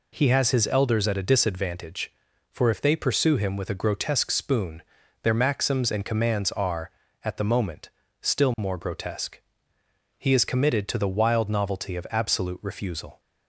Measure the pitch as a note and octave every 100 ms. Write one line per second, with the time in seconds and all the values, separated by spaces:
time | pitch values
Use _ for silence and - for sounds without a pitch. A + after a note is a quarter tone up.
0 | _ - C3+ C3 C3 B2 G#2+ C3 C3+ A2+
1 | G#2 G2 F#2+ C3 A2 F#2 F#2 F2 E2 -
2 | - _ _ _ _ - B2 G#2+ C#3+ D#3+
3 | C3 - D#3+ C3+ G2+ G2 F#2+ G2 G#2+ G#2
4 | - C#3+ - - - B2+ F2+ D#2+ - _
5 | _ _ A2+ A2+ C3 C#3 - C3+ A#2+ G#2
6 | - A2 A#2 G#2+ G2+ - F#2+ E2+ E2 _
7 | _ _ A2 - G#2 B2 G2 D2+ - _
8 | _ _ - - C#3 A#2 G2 F#2 F2+ D#2+
9 | F2+ - - - _ _ _ _ _ _
10 | _ _ C#3 C3 - B2+ D3 A#2 G2+ G#2
11 | G2 F#2+ A2+ A#2 G#2 G#2 G2+ G2 - F2
12 | - A2+ A2+ - F2+ F2+ G2 - F#2+ E2
13 | D2 - _ _